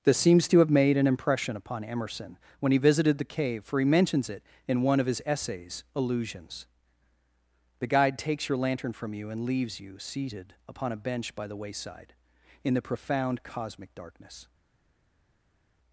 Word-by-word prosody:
This 140 -3 +6
seems 170 -1 +7
to 175 - +8
have 165 -2 +6
made 140 -1 +6
an 140 - +4
impression 130 -2 +1
upon 105 +3 -8
Emerson 115 -1 -8 0.2
when 135 -1 +1
he 135 - +5
visited 150 +1 +5
the 145 - -3
cave, 125 -9 -4
for 140 +7 -2
he 135 - +2
mentions 155 -4 +3
it 100 - -10 0.3
in 125 -1 +1
one 135 +1 +4
of 135 - +1
his 125 -2 -2
essays, 90 -11 -4
"Illusions." 115 - -4 1.1
The - - -5
guide 140 -1 +4
takes 155 0 -3
your 140 - 0
lantern 130 -1 -2
from 110 0 -9
you 105 0 -9
and 110 +2 -6
leaves 125 -5 -3
you 95 0 -17
seated 105 -6 -8
upon 130 -4 -5
a 105 - -12
bench 125 -2 -5
by 105 0 -8
the 105 - -11
wayside, 105 -1 -11 0.5
in 135 -3 +1
the 125 - +1
profound 130 0 -3
cosmic 105 -5 -10
darkness. 60 -1 -17
125 Hz, 175 wpm, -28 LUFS, 105-140 Hz, 1.1 s, to